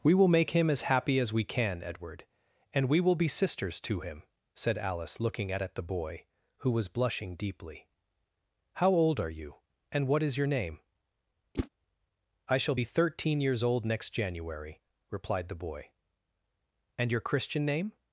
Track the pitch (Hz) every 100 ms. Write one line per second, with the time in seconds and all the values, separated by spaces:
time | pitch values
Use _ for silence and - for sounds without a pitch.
0 | 147 185 185 165 165 170 160 143 - 131
1 | - 131 117 110 107 - 110 87 87 82
2 | 85 80 - _ _ _ _ 143 131 160
3 | 180 170 165 - 196 - 92 - - 95
4 | 87 76 - _ _ - 120 104 101 87
5 | 82 - 113 - 98 95 95 - 85 92
6 | 80 82 _ _ _ _ 131 117 95 120
7 | 123 - 98 85 101 - 82 73 _ _
8 | _ _ _ _ _ _ _ - 185 180
9 | 160 131 82 80 76 - _ _ _ 143
10 | 135 151 151 127 143 139 87 78 _ _
11 | _ _ _ _ _ - - _ _ _
12 | _ _ _ _ - 135 - 127 117 -
13 | 170 - 160 147 135 120 120 123 110 110
14 | - - 98 87 82 78 78 78 _ _
15 | _ 98 - 95 90 87 87 73 - _
16 | _ _ _ _ _ _ _ _ _ -
17 | 120 117 - 139 - 156 147 147 208 _
18 | _